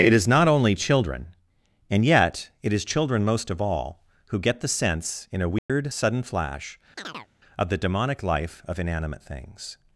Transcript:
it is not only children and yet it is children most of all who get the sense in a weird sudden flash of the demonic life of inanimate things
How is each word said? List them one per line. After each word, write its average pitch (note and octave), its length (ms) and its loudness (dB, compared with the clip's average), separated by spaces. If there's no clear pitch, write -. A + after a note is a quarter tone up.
it A2 120 8
is G#2+ 140 4
not C#3+ 200 6
only C3+ 260 4
children E2 540 0
and G2+ 120 4
yet A#2 460 4
it G#2 100 0
is G#2 100 -2
children B2+ 400 0
most A2 280 0
of F2+ 100 -6
all D#2+ 400 -4
who G#2+ 120 -4
get A#2+ 220 0
the - 60 -6
sense - 640 -4
in F#2+ 100 -4
a F2 80 0
weird C3+ 480 -4
sudden A#2+ 320 -2
flash D2+ 560 -8
of G2 100 -2
the F#2 100 -2
demonic G#2+ 460 -2
life D#2+ 420 -4
of F2 140 -6
inanimate D#2+ 420 -4
things - 540 -14